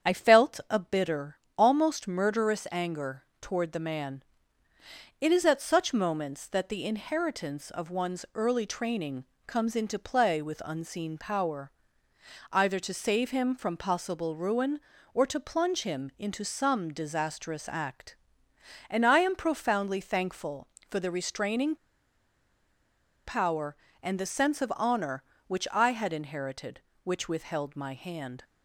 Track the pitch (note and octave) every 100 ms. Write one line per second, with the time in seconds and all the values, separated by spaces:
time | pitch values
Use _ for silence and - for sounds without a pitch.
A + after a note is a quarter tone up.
0 | F3+ F#3 - A3+ C4 - - G#3+ F3 F#3+
1 | F3 D3+ C#3+ - _ - A3+ C#4+ D#4 -
2 | - F3+ G3+ A3 A3 G#3+ - F3+ F3 D#3
3 | C#3 C3+ _ _ - F#3 E3+ E3 D#3+ D#3
4 | C#3+ C3+ _ _ _ _ _ _ - -
5 | - _ D#4 F4 E4+ C4+ - E4 - A3+
6 | F3+ D#3 D3 C#3 - G3 F#3 G3+ D#3+ G#3+
7 | - D#4 E4+ - D#3 D3 - F3+ E3+ F3+
8 | F3+ F3+ - - A3+ B3 G#3 - A#3 A#3
9 | D3 C3 C3 _ - A#3+ A3+ A#3 A3 G3+
10 | - B3+ A3 D#3 D3+ D3+ - D#3+ E3 F3
11 | D#3+ D#3+ - G3+ F3 C#3+ C#3 _ _ _
12 | _ _ - - - F#3 G3 F#3+ F3+ F#3
13 | - G#3+ B3 C4 B3+ B3+ F#3 E3+ G3 F3
14 | - E3 E3 D#3 F#3 A#3 C4+ D4 _ -
15 | - - C4+ D4+ - E4 F4 F#4 G#3 C#3
16 | C3+ - G#3 F#3+ G#3 - C#4 B3 E3 D3
17 | D3+ D#3+ D#3 - - D#3 - D#3+ C#3+ -
18 | - - _ _ _ _ - - - G#3+
19 | A#3 D4 F#4 F#4 E4 C#4 - G3+ G3+ G3
20 | - F#3+ F#3 - D#3+ C#3+ - - _ G3+
21 | F3+ F3+ - - G3+ A3+ D4 D#4 _ _
22 | _ _ _ _ _ _ _ _ _ _
23 | _ _ - - F3+ D#3 D3 - _ _
24 | F3+ F#3+ F#3 - C#4+ D4 A#3+ - A#3 A#3+
25 | D3+ C3+ _ _ _ F#3 - G3+ A#3+ A3+
26 | G#3 D#3 D3 D3+ C3+ C3 C3 - _ _
27 | - F3+ - D#3+ - D#3+ C#3+ D3 C#3 C3
28 | F3+ E3 C3 B2 - _